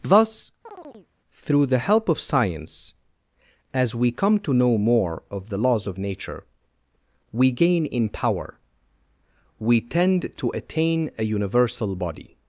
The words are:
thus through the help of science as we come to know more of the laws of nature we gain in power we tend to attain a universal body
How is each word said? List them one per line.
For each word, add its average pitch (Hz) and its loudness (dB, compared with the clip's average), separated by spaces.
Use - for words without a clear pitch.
thus 208 2
through 143 2
the 127 2
help 220 2
of 165 0
science 92 -4
as 127 0
we 120 2
come 208 2
to 147 -2
know 123 4
more 104 2
of 98 -8
the 101 -4
laws 117 0
of 92 -6
nature 95 -8
we 127 2
gain 170 2
in 113 -2
power 95 -4
we 113 2
tend 180 0
to 123 -2
attain 160 -2
a 113 -2
universal 107 0
body 90 -8